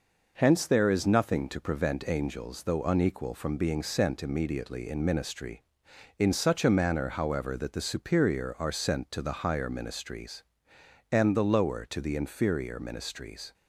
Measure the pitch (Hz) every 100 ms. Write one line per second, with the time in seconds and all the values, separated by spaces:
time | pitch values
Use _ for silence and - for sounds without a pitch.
0 | _ _ _ - 131 170 - 120 104 92
1 | 98 113 - 78 67 76 - 71 78 69
2 | - 78 71 62 58 - - 82 82 92
3 | 90 - 65 60 78 76 85 76 - -
4 | 92 64 73 73 78 69 60 62 58 76
5 | 82 80 67 - 62 57 _ _ _ -
6 | - _ 101 90 160 165 139 95 87 80
7 | 65 - 78 71 64 64 71 87 - 71
8 | - 170 123 67 64 - 78 - - 71
9 | - - 71 67 87 76 64 62 58 -
10 | - 60 57 - _ _ _ - - _
11 | _ 113 107 101 101 110 87 58 57 -
12 | 73 73 71 - 110 78 62 58 58 58
13 | - - 58 53 - _